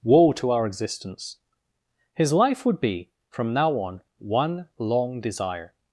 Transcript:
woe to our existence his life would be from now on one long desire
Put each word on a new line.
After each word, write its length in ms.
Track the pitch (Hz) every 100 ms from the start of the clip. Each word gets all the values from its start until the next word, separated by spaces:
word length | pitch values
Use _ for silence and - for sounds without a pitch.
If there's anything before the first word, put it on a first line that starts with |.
woe 300 | 113 147 165
to 160 | 127 123
our 160 | 120
existence 720 | 110 95 107 - 95 95 - - _ _ _ _ _ _ _
his 180 | - 151
life 320 | 160 254 262
would 160 | 254 196
be 300 | 117 87 90 _ _
from 240 | - 113
now 200 | 123 156
on 280 | 131 95 95 _ _
one 520 | 104 117 156 175 170 _
long 420 | 110 120 123 127
desire 520 | 110 98 92 90 82 _ _